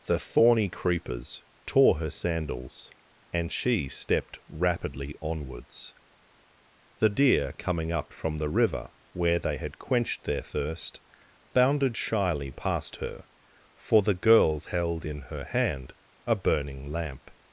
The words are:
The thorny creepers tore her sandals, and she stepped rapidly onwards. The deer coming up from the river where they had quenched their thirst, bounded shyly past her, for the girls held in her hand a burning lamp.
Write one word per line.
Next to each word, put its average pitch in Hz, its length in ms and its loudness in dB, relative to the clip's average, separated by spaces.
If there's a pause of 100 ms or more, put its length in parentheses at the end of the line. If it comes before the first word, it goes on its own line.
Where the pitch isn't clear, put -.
The 85 140 2
thorny 117 500 4
creepers - 720 -4 (220)
tore 117 340 6
her 78 100 -2
sandals, 73 840 -4 (400)
and 85 200 -2
she 104 360 0
stepped - 520 -2 (100)
rapidly 78 720 -2
onwards. 71 720 -6 (1040)
The 110 100 4
deer 101 440 2
coming 82 380 -2
up 82 200 -2
from 78 260 -4
the 76 120 0
river 82 420 0 (220)
where 85 260 2
they 76 180 -2
had 76 200 -6
quenched - 480 -2
their 71 160 0
thirst, 76 600 -4 (520)
bounded 131 440 2
shyly 82 540 0
past 85 460 -2
her, 55 280 -6 (500)
for - 260 4
the 98 120 2
girls 90 540 4
held 85 400 -2
in 73 180 -6
her 71 220 -8
hand 80 500 -2 (320)
a 113 100 2
burning 71 540 -2
lamp. 76 400 -4 (220)